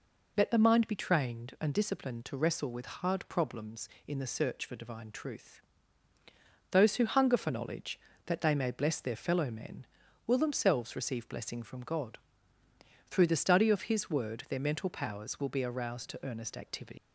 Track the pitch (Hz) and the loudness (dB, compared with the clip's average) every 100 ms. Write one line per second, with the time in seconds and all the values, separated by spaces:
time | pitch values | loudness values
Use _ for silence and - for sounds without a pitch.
0 | _ _ _ - 202 226 226 233 220 214 | _ _ _ 0 4 6 6 6 4 -2
1 | - 160 127 117 120 - 151 143 214 180 | 2 2 2 -6 -10 -4 0 0 0 -2
2 | 135 117 - 131 160 - 131 120 120 - | -4 -6 -8 0 0 0 -4 -6 -8 -4
3 | 180 190 - - 143 117 107 113 - - | -2 -2 -2 -2 0 -2 -8 -10 -14 -14
4 | - 139 131 - 139 - - 117 113 113 | -8 -6 -4 0 -2 -2 -10 -10 -10 -10
5 | 110 - 135 113 - - _ _ _ _ | -12 -10 -10 -10 -14 -20 _ _ _ _
6 | _ _ - _ _ _ _ 185 208 - | _ _ -20 _ _ _ _ 6 6 4
7 | 226 269 269 240 - 117 - - - - | 2 4 4 2 0 -4 -4 -6 -8 -12
8 | _ _ - 170 160 147 127 - 147 - | _ _ -6 0 2 2 0 0 -2 0
9 | - 113 - 180 139 110 - 123 - _ | -4 -4 0 0 0 -4 -10 -14 -16 _
10 | _ _ - 247 302 - 202 131 113 - | _ _ 0 2 2 2 4 2 0 -6
11 | - 123 - 117 - 120 117 127 120 160 | -4 -4 -4 -8 -6 -8 -8 -10 -4 -4
12 | 117 - _ _ _ _ _ _ - _ | -4 -12 _ _ _ _ _ _ -20 _
13 | _ - 170 160 - 185 220 202 - 220 | _ 4 6 6 4 6 6 2 0 -2
14 | - 147 110 113 - 135 143 151 180 - | 0 -2 -2 -6 -6 -2 -2 -2 -4 -4
15 | 127 104 113 - 139 135 123 123 120 120 | -6 -4 -10 -4 -2 0 -2 -2 -4 -6
16 | - - 139 113 113 - - - - - | -10 -8 -8 -6 -8 -10 -10 -12 -12 -16
17 | _ | _